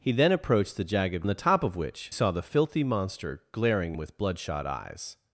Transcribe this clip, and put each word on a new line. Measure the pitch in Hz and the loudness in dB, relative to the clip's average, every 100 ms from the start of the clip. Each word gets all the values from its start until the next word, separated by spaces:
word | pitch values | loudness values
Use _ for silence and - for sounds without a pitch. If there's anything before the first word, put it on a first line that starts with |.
He | 131 | 0
then | 120 160 | 4 4
approached | 185 - 110 98 - | 4 4 4 4 -2
the | |
jagged | 85 101 92 87 98 | 0 0 0 0 -2
the | 98 | 0
top | 170 190 | 2 2
of | 131 87 | 2 -2
which | 71 - - | -6 -6 -14
saw | - 104 | 0 0
the | 85 | 0
filthy | - 147 156 160 | 0 0 0 0
monster | 135 110 95 - 78 67 _ | 0 0 -2 -4 -8 -8 _
glaring | 110 117 104 85 78 | 0 2 2 0 -4
with | 78 - | -8 -2
bloodshot | 101 87 - 76 69 | -2 -2 -4 -4 -4
eyes. | 65 50 - - - _ | -6 -8 -14 -16 -18 _